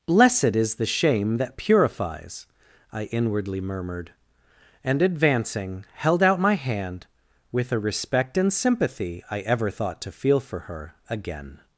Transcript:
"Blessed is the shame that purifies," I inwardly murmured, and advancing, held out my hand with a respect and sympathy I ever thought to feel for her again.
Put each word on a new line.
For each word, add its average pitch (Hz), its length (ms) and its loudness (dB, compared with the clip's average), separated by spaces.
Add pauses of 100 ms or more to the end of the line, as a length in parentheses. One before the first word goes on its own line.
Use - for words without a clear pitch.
"Blessed 175 500 6
is 110 200 2
the 113 100 -2
shame 113 520 0
that 127 200 -6
purifies," 87 880 0 (440)
I 107 200 -6
inwardly 104 500 -2
murmured, 90 520 -6 (720)
and 139 200 2
advancing, 117 840 0 (100)
held 170 280 2
out 190 160 4
my 202 160 2
hand 101 520 -4 (440)
with 123 220 -2
a 117 60 0
respect 123 580 -2
and 190 160 2
sympathy 127 800 -2
I 104 100 -4
ever 110 300 0
thought 92 320 -6
to 95 80 -10
feel 135 300 2
for 90 200 -8
her 80 340 -12 (140)
again. 76 500 -8 (180)